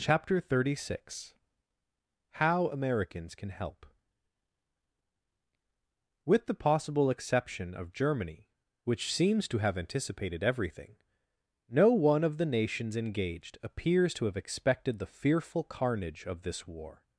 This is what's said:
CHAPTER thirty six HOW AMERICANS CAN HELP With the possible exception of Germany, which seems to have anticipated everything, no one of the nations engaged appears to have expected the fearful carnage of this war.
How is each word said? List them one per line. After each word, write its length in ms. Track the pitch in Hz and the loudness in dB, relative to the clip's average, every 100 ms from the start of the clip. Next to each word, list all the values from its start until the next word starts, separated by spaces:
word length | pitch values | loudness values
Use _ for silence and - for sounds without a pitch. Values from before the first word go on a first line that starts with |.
CHAPTER 340 | - 160 - 185 | 2 2 2 -2
thirty 640 | - 127 131 143 - - | 2 2 2 -2 -6 -8
six 320 | - - - _ _ _ _ _ _ _ _ _ _ | -8 -16 -16 _ _ _ _ _ _ _ _ _ _
HOW 400 | - 160 175 175 | -2 0 2 0
AMERICANS 680 | 143 135 120 90 90 82 | -2 0 0 -2 -6 -12
CAN 140 | - 101 | -10 -12
HELP 360 | 95 87 - - _ _ _ _ _ _ _ _ _ _ _ _ _ _ _ _ _ _ _ _ _ _ _ | -6 -8 -8 -20 _ _ _ _ _ _ _ _ _ _ _ _ _ _ _ _ _ _ _ _ _ _ _
With 220 | 143 226 - | 2 2 2
the 80 | |
possible 560 | 214 151 151 - 147 139 | 0 2 2 0 2 2
exception 640 | 123 - 127 - - 90 | 2 0 0 0 -10 -8
of 180 | 92 87 | -8 -12
Germany, 560 | - 139 139 85 80 _ _ _ _ | -2 0 0 -4 -8 _ _ _ _
which 300 | - 117 - | -4 -2 -2
seems 340 | - 180 220 - | 2 2 2 0
to 100 | 117 | 0
have 180 | 104 90 | 0 0
anticipated 680 | 87 139 - 98 95 85 | -4 -6 -6 -6 -6 0
everything, 520 | 104 127 87 - - - _ _ _ _ _ _ _ | 0 0 -4 -6 -18 -20 _ _ _ _ _ _ _
no 220 | 120 208 | 4 6
one 320 | 240 147 151 | 6 4 4
of 160 | 165 151 | 2 0
the 80 | 165 | 0
nations 500 | 117 107 - 113 110 | 2 0 -2 -4 -4
engaged 600 | 113 101 90 85 - - | -2 -2 -2 -4 -12 -14
appears 540 | - - 165 180 175 | -12 -4 2 4 2
to 120 | - 113 | 0 -2
have 120 | 92 | -2
expected 600 | - - - 131 - 107 | -8 -2 0 2 -2 -4
the 120 | 90 | -8
fearful 520 | - 139 160 - 170 | 0 2 2 0 -8
carnage 640 | - - 127 110 85 78 95 | -6 -4 -2 -2 -6 -8 -10
of 180 | 90 | -6
this 220 | 87 80 - | -6 -8 -12
war. 380 | 82 78 - _ | -12 -14 -16 _